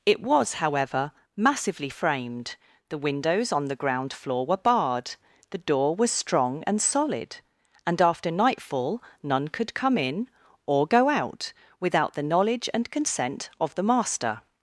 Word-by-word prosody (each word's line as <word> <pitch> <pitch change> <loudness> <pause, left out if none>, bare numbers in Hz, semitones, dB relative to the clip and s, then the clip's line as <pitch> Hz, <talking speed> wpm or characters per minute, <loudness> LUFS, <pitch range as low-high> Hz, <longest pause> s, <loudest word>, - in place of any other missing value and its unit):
It 420 0 +5
was, 290 +1 +3
however, 140 -2 -1 0.3
massively 200 - +1
framed, 125 -6 -3 0.3
the 155 - -6
windows 155 +10 0
on 145 -1 0
the 140 0 -4
ground 130 -1 -2
floor 130 -1 -4
were 185 - +2
barred, 195 - +2 0.4
the 195 - -6
door 150 -2 +1
was 235 +3 +3
strong 150 - +1
and 205 +5 0
solid, 300 - +1 0.5
and 170 +1 0
after 170 0 +3
nightfall 215 - 0 0.2
none 140 +1 -1
could 230 +6 -5
come 260 -1 +2
in 165 - -2 0.4
or 145 +1 +3
go 245 +4 +6
out 450 +8 -1 0.3
without 175 -4 +1
the 145 - -4
knowledge 195 +10 +2
and 230 +1 -1
consent 300 - -2
of 160 -3 -2
the 180 - -2
master. 240 +1 +1
170 Hz, 150 wpm, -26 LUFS, 140-235 Hz, 0.5 s, go